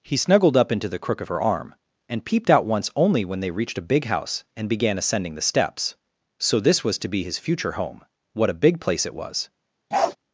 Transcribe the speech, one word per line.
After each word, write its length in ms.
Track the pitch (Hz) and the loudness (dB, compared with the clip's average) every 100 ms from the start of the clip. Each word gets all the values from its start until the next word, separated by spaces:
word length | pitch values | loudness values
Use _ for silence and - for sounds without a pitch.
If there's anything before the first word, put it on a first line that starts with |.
He 140 | - | -4
snuggled 400 | 135 - 196 180 | -4 4 6 6
up 160 | 127 120 | 4 2
into 160 | 110 101 | 0 -2
the 120 | 90 | -6
crook 200 | - 107 | -4 -4
of 100 | 101 | -4
her 140 | 87 | -2
arm, 320 | 107 85 58 - _ _ _ | 0 0 -6 -18 _ _ _
and 180 | 117 | -8
peeped 260 | - 226 226 | -2 0 6
out 160 | 143 95 | 4 4
once 240 | 107 - | -2 -2
only 300 | - 185 143 | 2 2 2
when 160 | 92 95 | 0 -2
they 80 | 95 | -2
reached 300 | 85 117 - | -2 -4 -6
a 120 | 87 | 0
big 140 | 147 | 0
house 380 | 131 90 - - _ | 2 -4 -4 -10 _
and 140 | - 107 | -8 -4
began 300 | 110 113 95 | 0 0 0
ascending 340 | - 107 87 | -2 -2 -4
the 80 | 78 | -4
steps. 560 | - 139 90 - - - _ _ _ _ | -2 0 0 -4 -8 -8 _ _ _ _
So 200 | - 117 | 0 2
this 240 | 113 185 | 2 2
was 160 | 113 - | -2 -4
to 100 | 95 | -4
be 140 | 98 | -4
his 160 | 90 - | -4 -8
future 340 | - 165 98 | -4 -4 -4
home! 320 | - 82 - _ _ _ | -6 -8 -10 _ _ _
What 160 | 107 107 | 0 0
a 120 | 82 | 4
big 160 | 151 170 | 4 4
place 260 | - 85 - | -2 -2 -4
it 100 | 58 | -8
was! 320 | 71 - - _ _ _ _ - - - _ | -8 -8 -10 _ _ _ _ -2 -2 -4 _